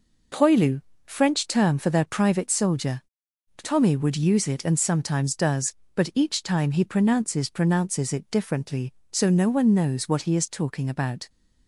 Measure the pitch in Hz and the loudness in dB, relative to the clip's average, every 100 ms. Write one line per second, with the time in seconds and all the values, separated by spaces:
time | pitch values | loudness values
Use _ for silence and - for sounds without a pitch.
0 | _ _ _ - 302 294 147 135 - - | _ _ _ 2 4 6 4 0 -8 -20
1 | - - 277 302 - 233 190 143 175 160 | -20 0 0 0 -2 2 2 2 0 0
2 | 156 - 202 185 - - 196 151 139 127 | -2 0 2 0 -2 -2 0 0 -2 -6
3 | _ _ _ _ _ - - 311 220 139 | _ _ _ _ _ -18 -2 2 2 2
4 | 147 143 160 208 151 135 165 160 - 165 | 0 0 0 0 0 -4 -2 0 0 -2
5 | - 143 139 - 160 139 131 - - - | -2 -2 -2 0 -2 0 -4 -10 -8 -4
6 | 170 254 302 - - 175 147 151 185 202 | -2 0 -2 -2 -2 0 0 0 0 0
7 | 208 247 220 151 143 - 170 175 180 - | 2 0 -2 -4 -4 -2 0 2 0 -4
8 | 131 139 - 214 - 143 135 135 127 _ | -4 -6 -2 -4 -2 -6 -4 -8 -8 _
9 | _ - 190 180 196 262 240 196 156 131 | _ -2 2 4 2 2 2 4 2 -2
10 | - 156 - 165 - - 147 - 131 131 | -2 -2 0 -2 -2 -6 -6 -4 -6 -4
11 | 131 120 - _ _ _ | -6 -6 -14 _ _ _